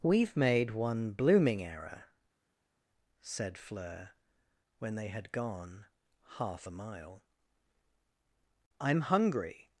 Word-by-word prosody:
"We've 210 +7 +4
made 120 -5 +4
one 115 0 -2
blooming 130 - +5
error," 80 -2 -11 1.1
said - - -6
Fleur, 90 -5 -11 0.7
when 110 -1 -6
they 105 -1 -6
had 105 -1 -10
gone 100 -4 -7 0.5
half - - -6
a - - -11
mile. 95 0 -13 1.6
"I'm 145 +3 +3
hungry." 195 +5 +1
110 Hz, 100 wpm, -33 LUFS, 95-140 Hz, 1.6 s, blooming